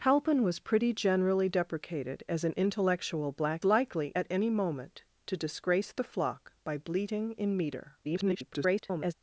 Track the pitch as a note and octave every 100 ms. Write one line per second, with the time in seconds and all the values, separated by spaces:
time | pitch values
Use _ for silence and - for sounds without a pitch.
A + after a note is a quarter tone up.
0 | C4 C#4+ D4+ C#4+ G3+ F3 - G#3+ A#3+ A3+
1 | G3 F#3 F#3 F#3+ F#3+ F3+ E3+ D#3 - D#3+
2 | C3 C#3 - E3 E3 - G3 G#3 F#3 F3+
3 | - D#3+ C#3+ C3+ D3+ D#3+ G3 G#3+ C4 E3
4 | D3 F3+ - F#3 A3+ A3 F#3 C#3 C3+ -
5 | _ _ - F3 D#3 - - F3+ - -
6 | B3 - C#3 - - _ - D3+ D#3+ F3
7 | G3+ G#3+ A3+ A3 G3+ G3 D3+ C3+ C#3+ _
8 | D3 E3+ G3 F3+ - - F3+ G3+ - F3
9 | E3+ -